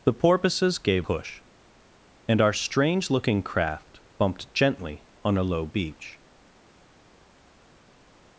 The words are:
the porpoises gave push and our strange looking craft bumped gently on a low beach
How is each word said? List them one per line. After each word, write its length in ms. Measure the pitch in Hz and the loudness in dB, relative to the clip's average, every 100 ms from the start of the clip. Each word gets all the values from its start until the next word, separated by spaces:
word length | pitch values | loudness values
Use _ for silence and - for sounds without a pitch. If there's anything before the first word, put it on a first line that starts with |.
the 100 | - | 0
porpoises 640 | 113 170 180 180 - 185 175 | 2 2 4 2 0 -2 0
gave 280 | - 92 | 0 0
push 400 | 85 80 - - - _ - _ _ - _ - - | 0 -6 -6 -18 -20 _ -20 _ _ -20 _ -12 0
and 140 | 110 | 4
our 120 | 107 | 4
strange 560 | 101 - - 147 185 185 | 2 -2 0 2 0 0
looking 320 | 131 - 104 | 0 2 0
craft 600 | - 92 80 78 - - - - | 0 -2 -2 -4 -14 -20 -20 -2
bumped 360 | 98 92 - | -2 -2 -10
gently 500 | - 139 - 82 76 - - | 0 0 0 -10 -12 -18 -6
on 140 | 104 98 | 0 0
a 60 | |
low 220 | 92 85 | 0 -2
beach 540 | 78 104 80 - - - - - - _ - - - _ - _ - _ - _ - - _ _ - - - | -2 -4 -4 -8 -20 -20 -20 -20 -20 _ -20 -20 -20 _ -20 _ -20 _ -20 _ -20 -20 _ _ -20 -20 -20